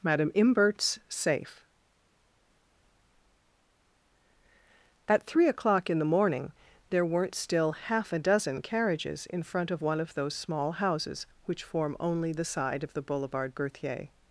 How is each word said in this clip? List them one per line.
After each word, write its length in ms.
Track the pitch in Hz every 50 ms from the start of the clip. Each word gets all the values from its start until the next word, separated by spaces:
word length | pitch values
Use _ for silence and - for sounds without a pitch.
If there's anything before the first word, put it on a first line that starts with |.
| -
Madame 280 | 165 151 147 156 151 -
Imbert's 640 | 208 214 254 247 214 202 208 208 - - - - - _ _
Safe 560 | - - - 175 147 - - - - - _ _ _ _ _ _ _ _ _ _ _ _ _ _ _ _ _ _ _ _ _ _ _ _ _ _ _ _ _ _ _ _ _ _ _ _ _ _ _ _ _ _ _ _ _ _ _ _ _ _ _ _ _ _ _ _ _ _ _ _ _ _ _ _ _ _ _ _ _ -
At 160 | 214 208 -
three 220 | - - 320 349
o'clock 420 | 311 - - - 226 202 185 180 -
in 100 | 170 160
the 60 | 156
morning, 480 | 156 160 185 208 190 139 127 139 - - _ - - - - _ _
there 160 | - 180 175
weren't 300 | 170 165 175 185 - -
still 380 | - - - 175 165 160 156 151
half 400 | - - - 226 220 214 - 175
a 60 | 160
dozen 420 | 143 180 202 208 - 147 135 139
carriages 680 | - - 226 226 233 208 165 156 - - 73 143 -
in 160 | - - 180 165
front 280 | - - 180 175 165
of 120 | 180 160
one 180 | 160 151 156 156
of 140 | 160 160 -
those 220 | 156 139 147 -
small 380 | - - - 160 151 143 151 165
houses 520 | 170 202 190 165 151 - - - - - _ _ _ -
which 180 | - 175 - -
form 340 | - - 165 156 147 143 -
only 320 | - 170 170 170 165 165
the 140 | 160 156 165
side 380 | - - 160 131 131 135 139 156
of 100 | - -
the 80 | 151
boulevard 540 | 139 - 143 139 139 131 - 135 131 131 127
Berthier. 540 | - 143 139 - - - 135 123 - 147 - _ _ _ _